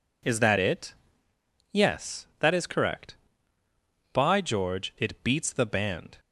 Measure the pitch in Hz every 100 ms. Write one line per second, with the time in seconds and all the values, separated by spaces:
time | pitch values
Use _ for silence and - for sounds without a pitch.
0 | _ _ 143 113 113 101 95 170 - -
1 | _ _ _ _ _ _ _ 202 190 76
2 | - - - _ 151 180 - - 104 -
3 | - - _ _ _ _ _ _ _ _
4 | _ - 147 202 170 107 90 92 - _
5 | 110 - 117 143 - - 113 98 104 85
6 | - - _